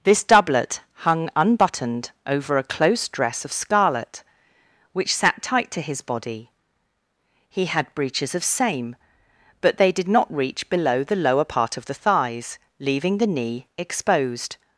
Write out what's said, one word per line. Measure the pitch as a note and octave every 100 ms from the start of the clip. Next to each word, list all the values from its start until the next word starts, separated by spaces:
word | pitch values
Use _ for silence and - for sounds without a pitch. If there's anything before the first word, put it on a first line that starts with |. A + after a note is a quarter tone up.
This | F#3 G#3
doublet | - G#3 F3+ B2+ - - _
hung | _ E3+ E3 E3
unbuttoned | - F#3 A#3 F#3 - A#2+ A#2+ A#2+ _
over | - C#3+ C#3 C#3
a |
close | C3 - D#3+ A#3 -
dress | - A#2+ -
of | -
scarlet | - - G#3 F#3+ B2 - - _ _ _ _ _ _ _
which | F#3 F#3+
sat | - F#3 -
tight | - B3+ -
to | -
his | D#3 C#3
body; | - A#2 A#2+ A2 A#2 _ _ _ _ _ _ _ _ _ _
he | -
had | F3 D#3+ C#3
breeches | - C3+ - C#3
of | F3+
same, | - - A#3+ C#3+ A#2+ A#2+ _ _ _ _ _ _
but | F3 -
they | F#3+
did | F#3 F3+
not | A3 -
reach | D3+ C3 - -
below | F3+ D3+ B2+
the | C#3 G3+
lower | C#3+ C3+
part | D3+ C3 A#2 -
of | -
the |
thighs, | C#3 G#3+ F#3 B2 A#2 - - _ _
leaving | C#3 C#3 F3+ G3+
the | A3
knee | D3+ A#2 A#2+ - -
exposed. | F3 - - E3+ C3 A#2+ - - _